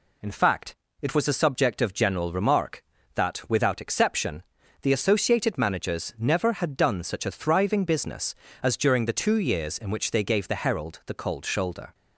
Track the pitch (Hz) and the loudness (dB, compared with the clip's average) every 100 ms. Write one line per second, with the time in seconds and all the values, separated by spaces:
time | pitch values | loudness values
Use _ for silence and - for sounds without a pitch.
0 | _ _ 107 - 175 104 - - _ _ | _ _ -10 2 2 2 -6 -20 _ _
1 | 143 151 143 135 151 131 127 - 110 - | -2 0 0 2 0 2 0 2 -2 2
2 | 104 92 87 90 110 139 73 - _ _ | 2 2 0 0 2 2 0 -12 _ _
3 | _ - 90 - - 110 104 92 - - | _ -2 -2 -2 0 2 2 0 -6 0
4 | 226 - - 78 - _ _ _ 139 135 | 0 0 -6 -6 -14 _ _ _ 0 2
5 | - 208 - 120 220 156 110 92 - 85 | 4 2 4 2 2 0 0 0 -2 -4
6 | - - 117 170 233 214 165 135 151 95 | -6 -4 0 2 2 0 -4 2 0 0
7 | 82 - 98 - 151 170 202 208 175 156 | -4 -4 -6 -4 0 2 2 0 0 0
8 | - - - - - - 127 - 143 127 | -2 -6 -10 -10 -20 -4 -2 2 2 4
9 | 113 - 208 220 165 90 78 - 101 107 | 2 0 0 0 2 0 -2 -6 -4 -4
10 | - 110 104 107 - 98 139 95 80 - | -2 -2 0 -2 0 -2 0 -2 -4 -10
11 | - - 104 73 - - 92 85 - _ | -12 -6 -4 -4 -4 -2 -2 -6 -14 _
12 | _ | _